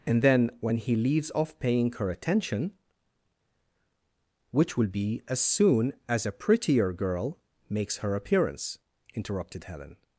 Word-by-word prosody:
And 115 0 +2
then, 125 -3 +6
when 115 0 0
he 115 +1 -1
leaves 145 +7 +1
off 155 0 -2
paying 120 -1 +1
her 100 -4 -3
attention" 180 - -2 1.8
"Which 155 +7 +2
will 115 -3 +2
be 100 +4 -3
as 130 0 -1
soon 135 - +4
as 115 -3 0
a 105 - -2
prettier 145 - +2
girl 90 -1 -4 0.3
makes 105 -1 -3
her 100 -1 -2
appearance," 100 0 -1 0.4
interrupted - - -7
Helen. - - -14
120 Hz, 135 wpm, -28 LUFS, 105-140 Hz, 1.8 s, then